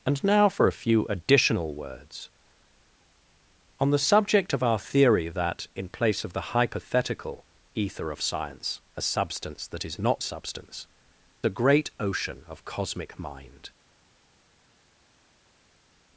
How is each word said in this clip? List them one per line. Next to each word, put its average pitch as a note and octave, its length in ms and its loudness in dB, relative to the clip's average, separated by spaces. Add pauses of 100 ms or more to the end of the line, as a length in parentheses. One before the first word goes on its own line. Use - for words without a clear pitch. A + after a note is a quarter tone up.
And C#3 180 0
now, G#3 260 6
for - 180 4
a F2+ 60 2
few A2+ 360 2
additional F#2+ 640 4
words C#2 540 -12 (1500)
on C#3 120 2
the C#3+ 80 2
subject G3+ 540 2
of B2+ 100 0
our A#2 140 2
theory A2+ 500 4
that F2 380 -2 (100)
in F#2+ 140 -6
place A2 340 0
of F#2 100 -8
the F#2 80 -4
hypothetical - 1040 -2 (280)
Ether F#2+ 380 -4
of D2 100 -8
Science, - 580 -6 (160)
a - 60 -6
Substance - 680 -6
that - 180 -8
is - 120 -8
not A2 260 0
Substance, - 640 -12 (600)
a G#2+ 40 2
great C3+ 400 2 (100)
Ocean F#2 400 -4 (100)
of - 160 -14
Cosmic - 520 -8
Mind. C2+ 520 -14 (2500)